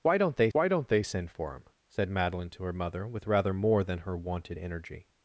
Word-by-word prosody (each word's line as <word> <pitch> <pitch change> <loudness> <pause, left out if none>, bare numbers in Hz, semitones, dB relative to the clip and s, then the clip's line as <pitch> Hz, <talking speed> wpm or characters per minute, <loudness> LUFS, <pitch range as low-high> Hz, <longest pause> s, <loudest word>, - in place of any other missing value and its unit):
"Why 165 +4 +6
don't 190 -8 +3
they 115 -2 +6
why 160 +8 +4
don't 175 -8 +2
they 105 -2 +5
send 90 -4 -4
for - - -7
him?" - - -17 0.2
said 100 - -1
Madeline 90 -2 -1
to 95 - -13
her 90 -1 -3
mother 90 +2 -5
with 110 -3 -9
rather 100 -2 +3
more 105 +1 +4
than 90 -1 -4
her 90 +1 -6
wonted 85 -1 -6
energy. 85 0 -10
95 Hz, 240 wpm, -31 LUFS, 90-110 Hz, 0.2 s, Why